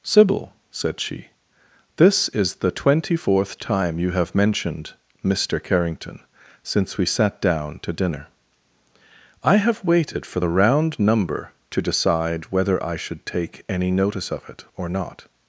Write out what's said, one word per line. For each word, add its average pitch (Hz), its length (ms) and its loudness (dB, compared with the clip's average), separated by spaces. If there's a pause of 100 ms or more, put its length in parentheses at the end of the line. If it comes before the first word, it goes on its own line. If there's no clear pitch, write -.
"Sybil," - 500 4 (180)
said - 300 -6
she, - 300 -10 (680)
"this 196 320 4
is 98 340 -2
the 90 80 2
twenty 160 460 0
fourth 98 420 0
time 90 400 -2
you 90 140 0
have 90 260 0
mentioned 90 560 0 (300)
Mister 95 360 0
Carrington 85 600 -2 (420)
since - 380 -2
we 92 60 2
sat - 360 0
down 78 380 -2
to - 120 -8
dinner. 80 360 -4 (1120)
I 156 140 4
have 214 280 2
waited 170 400 0
for - 160 -6
the 87 120 0
round 127 500 2
number 98 540 0 (180)
to 95 100 0
decide 82 720 -2
whether 95 320 2
I 82 140 -4
should - 280 -10
take - 440 -6
any 92 240 0
notice 95 400 0
of - 160 -10
it - 160 -20 (100)
or 90 140 -8
not? - 400 -8 (200)